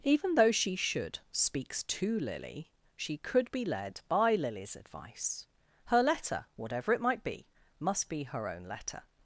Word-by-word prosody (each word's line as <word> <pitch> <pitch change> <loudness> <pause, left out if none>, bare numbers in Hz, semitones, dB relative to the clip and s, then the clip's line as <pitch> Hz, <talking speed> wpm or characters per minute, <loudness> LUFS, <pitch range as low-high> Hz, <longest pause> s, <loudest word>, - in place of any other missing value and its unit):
Even 300 +5 +4
though 225 -4 +9
she 195 -4 +2
should 185 - -1
speaks - - +1
to 215 +4 -1
Lily 150 -5 -7 0.3
she 150 - -4
could 250 - +2
be 255 -3 -2
led 95 0 -4
by 225 0 +5
Lily's 105 - -4
advice. - - -6 0.4
Her 240 0 +6
letter, 315 +4 0
whatever 120 - -1
it 240 - +1
might 240 -2 +1
be, - - -7 0.3
must 195 +1 0
be 155 -3 -4
her 115 -5 -6
own 90 +1 -8
letter. - - -8
205 Hz, 160 wpm, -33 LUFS, -, 0.4 s, though